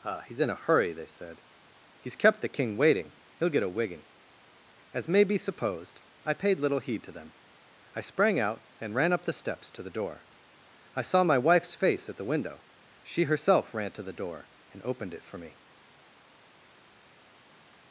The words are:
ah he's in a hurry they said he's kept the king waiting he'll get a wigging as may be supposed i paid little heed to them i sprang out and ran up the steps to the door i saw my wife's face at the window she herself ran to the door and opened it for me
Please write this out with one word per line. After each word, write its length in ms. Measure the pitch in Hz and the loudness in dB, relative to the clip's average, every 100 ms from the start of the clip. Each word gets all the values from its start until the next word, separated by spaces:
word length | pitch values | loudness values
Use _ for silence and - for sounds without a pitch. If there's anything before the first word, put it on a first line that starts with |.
ah 180 | 110 90 | -6 -8
he's 140 | - 120 | -10 -2
in 100 | 139 | -2
a 60 | |
hurry 380 | 95 - 151 95 | -2 2 2 2
they 120 | 80 | -4
said 380 | 80 - 85 82 - - - - - - | -12 -14 -14 -16 -20 -20 -20 -20 -20 -14
he's 160 | 127 | -14
kept 260 | - 214 - | 4 4 4
the 80 | 117 | -6
king 260 | - 120 | -2 -2
waiting 360 | 104 156 107 80 - - | 4 4 4 0 -16 -20
he'll 180 | - 170 | -2 0
get 80 | 143 | 2
a 80 | 98 | 0
wigging 380 | 98 110 82 - - - - - - - - - | -2 -4 -6 -16 -20 -20 -20 -20 -20 -20 -20 -10
as 140 | 131 131 | -8 2
may 160 | 196 | 4
be 140 | 196 208 | 4 2
supposed 640 | - - 110 85 90 - - - | -2 -2 -2 -2 -10 -18 -20 -10
i 80 | 156 | -4
paid 260 | 147 202 175 | 0 0 2
little 200 | 143 139 | 2 0
heed 240 | - 104 | -2 -6
to 80 | - | -6
them 220 | 82 78 - - - - - - | -14 -16 -20 -20 -20 -20 -20 -12
i 60 | 120 | -10
sprang 380 | - - 220 170 | -6 0 2 4
out 240 | 104 113 - - | 0 -2 -14 -12
and 160 | 110 | -4
ran 180 | 113 165 | 0 2
up 120 | 180 | 2
the 140 | - - | -2 -4
steps 300 | - 87 - | -6 -6 -10
to 120 | - | -12
the 120 | 92 | -8
door 300 | 104 95 76 - - - - - - - | -4 -6 -8 -20 -20 -20 -20 -20 -20 -8
i 60 | - | -6
saw 200 | 123 185 | 2 4
my 140 | 180 135 | 6 4
wife's 380 | 139 175 - | 6 4 4
face 340 | - 185 113 - | 0 0 0 -6
at 80 | - | -8
the 140 | 101 | -2
window 320 | 151 87 71 - - - - | -2 -4 -10 -20 -20 -20 -20
she 220 | - - | -6 -2
herself 500 | 139 151 - 170 - | 0 0 4 2 2
ran 160 | 113 104 | -6 -6
to 100 | - | -6
the 120 | 95 | -10
door 340 | 85 92 80 - - - | -8 -8 -8 -16 -20 -20
and 80 | 101 | -10
opened 320 | 117 127 98 | -6 -6 -6
it 100 | 82 | -10
for 140 | - 95 | -12 -14
me 220 | 82 - - - - - - - - - - - - - - - - - - - - - - - - | -14 -18 -20 -20 -20 -20 -20 -20 -20 -20 -20 -20 -20 -20 -20 -20 -20 -20 -20 -20 -20 -20 -20 -20 -20